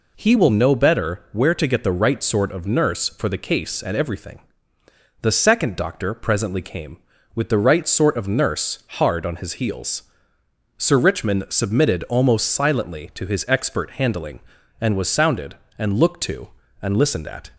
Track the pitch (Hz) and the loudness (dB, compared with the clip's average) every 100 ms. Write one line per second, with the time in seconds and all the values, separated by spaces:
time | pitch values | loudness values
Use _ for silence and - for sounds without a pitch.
0 | _ - 214 240 156 107 127 135 143 151 | _ -2 2 4 6 4 4 4 4 2
1 | 82 90 _ 101 143 170 143 123 104 90 | -2 -6 _ 0 0 2 0 0 0 2
2 | 113 139 - 104 98 92 92 131 131 - | 0 0 -2 0 0 -4 -2 0 0 -2
3 | - - 107 95 - 156 78 - 98 107 | -6 -4 -4 -4 -2 -4 -4 -8 -6 -4
4 | 151 - - - _ _ _ _ _ _ | -4 -6 -10 -20 _ _ _ _ _ _
5 | _ _ 110 - 214 226 131 87 82 - | _ _ -2 2 2 2 0 -4 -6 -4
6 | 92 113 - 104 101 92 - 90 73 80 | -6 -4 -2 0 0 -4 -6 -12 -12 -16
7 | _ _ _ - 110 107 113 170 - - | _ _ _ -6 0 4 4 4 2 2
8 | 151 120 98 110 127 78 - - _ - | 2 2 -2 0 0 -2 -6 -8 _ 0
9 | 139 85 85 82 90 - 123 64 58 - | 0 0 -4 -6 -10 -6 -6 -6 -8 -8
10 | _ _ _ _ _ _ _ _ - 139 | _ _ _ _ _ _ _ _ 2 4
11 | 160 190 110 98 - - 107 113 147 90 | 4 2 0 -2 -2 -2 0 2 2 2
12 | - 120 131 113 - - 143 131 - 80 | 0 2 4 4 0 -2 0 0 -4 -10
13 | 76 - 90 98 - 131 - - 78 - | -12 -10 -4 -4 0 -2 -2 -4 -6 -2
14 | 127 90 76 64 - _ _ _ 110 98 | -2 -2 -8 -12 -20 _ _ _ 0 0
15 | 92 - 160 107 69 - _ - 107 101 | 0 2 2 0 -6 -14 _ -6 -2 2
16 | 165 - - 65 60 - _ _ 101 101 | 2 2 -8 -8 -12 -20 _ _ -2 2
17 | 139 87 69 50 - | 2 -2 -8 -12 -16